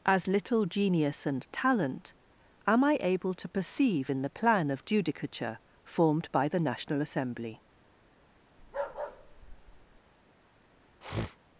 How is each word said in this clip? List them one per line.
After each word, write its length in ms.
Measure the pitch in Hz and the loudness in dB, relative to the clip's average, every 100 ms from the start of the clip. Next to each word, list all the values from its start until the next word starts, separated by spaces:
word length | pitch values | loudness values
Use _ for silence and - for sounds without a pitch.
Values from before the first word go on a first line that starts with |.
As 220 | - 190 185 | 4 2 4
little 380 | 185 - 226 | 0 2 0
genius 600 | 190 202 202 175 147 - 156 | 0 2 2 4 2 0 -4
and 180 | 135 - | -4 -6
talent 640 | - 262 240 139 175 - - _ _ _ _ | -2 2 2 0 -4 -12 -16 _ _ _ _
am 180 | - 226 | 2 4
I 140 | 285 302 | 4 2
able 340 | 180 185 190 | 0 0 -2
to 120 | 185 180 | -6 -6
perceive 600 | 196 180 - 277 165 135 | -4 -4 0 2 2 0
in 140 | 135 | -2
the 80 | 135 | -4
plan 400 | - 233 214 147 | 0 2 2 2
of 160 | 135 - | -2 0
judicature 760 | 214 180 - 147 - 113 110 _ _ | 0 0 -4 -8 -6 -6 -8 _ _
formed 460 | - - 165 151 - | -8 2 4 4 0
by 160 | 143 143 | 0 2
the 120 | 180 | 0
National 420 | 151 117 - 143 | 0 -4 -4 -2
Assembly. 600 | 151 156 127 117 117 110 _ _ _ _ _ _ _ _ _ - - - - - - - - - - - - - - - _ _ _ _ _ _ _ _ _ _ - 110 107 - _ | -2 -4 -4 -6 -10 -12 _ _ _ _ _ _ _ _ _ -20 -10 -6 -6 -6 -10 -12 -20 -20 -18 -18 -20 -20 -20 -20 _ _ _ _ _ _ _ _ _ _ -8 -6 -6 -10 _